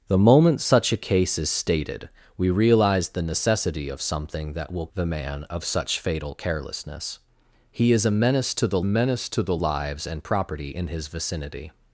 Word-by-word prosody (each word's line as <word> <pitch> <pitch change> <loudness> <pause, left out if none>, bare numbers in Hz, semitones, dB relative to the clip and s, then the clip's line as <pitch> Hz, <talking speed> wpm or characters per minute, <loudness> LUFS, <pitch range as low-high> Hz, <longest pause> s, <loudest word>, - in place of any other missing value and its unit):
The 95 - +3
moment 135 - +7
such - - +4
a - - +1
case 90 -1 +1
is 80 -2 -1
stated 75 +1 -2 0.3
we 90 0 +1
realize 100 -2 +4
the 90 - -5
necessity 85 -2 0
of 70 -1 -8
something 75 -1 -5
that 80 +2 -8
will 85 -3 -5
the 90 -4 -2
man 75 -3 -5
of - - -8
such - - -1
fatal 75 -3 -4
carelessness. - - -6 0.5
He 120 +1 +2
is 115 -2 +4
a - - +4
menace 120 +5 +2
to 115 - +1
the 95 -3 0
menace 120 +5 0
to - - -1
the 90 -1 -1
lives 75 -1 -3
and 80 -2 -8
property 75 -2 -3
in 90 +4 -6
his 80 -3 -7
vicinity. 80 -2 -7
85 Hz, 180 wpm, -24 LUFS, 75-105 Hz, 0.5 s, moment